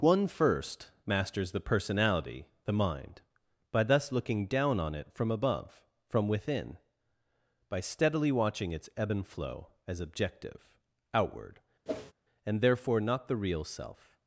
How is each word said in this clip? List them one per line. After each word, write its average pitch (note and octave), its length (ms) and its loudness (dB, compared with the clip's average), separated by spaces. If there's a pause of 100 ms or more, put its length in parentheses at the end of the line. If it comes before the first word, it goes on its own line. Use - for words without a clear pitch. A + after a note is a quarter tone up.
One F#3+ 240 6
first A#2 640 0 (160)
masters G2 460 0
the G2 80 -4
personality, F#2 880 0 (160)
the G#2+ 80 0
"mind," F2 480 -2 (500)
by A2+ 120 2
thus C#3 280 2
looking A2+ 360 -2
down C3+ 320 2
on D#2 160 -2
it - 180 -10
from A2+ 160 -2
above, A2 560 -2 (240)
from G#2 180 2
within; G#2+ 520 -2 (920)
by F#2 120 -2
steadily D3+ 500 2
watching G#2+ 400 0
its D#2+ 260 -6
ebb G#2+ 160 0
and G2 160 0
flow, C2 440 -8 (140)
as F2 140 -6
objective, - 800 -6 (340)
outward, G#1+ 460 -2 (880)
and G#2+ 160 0
therefore A#2+ 400 4
not A#2+ 260 -2
the C3 80 0
real F2+ 300 0
Self. - 480 -12 (120)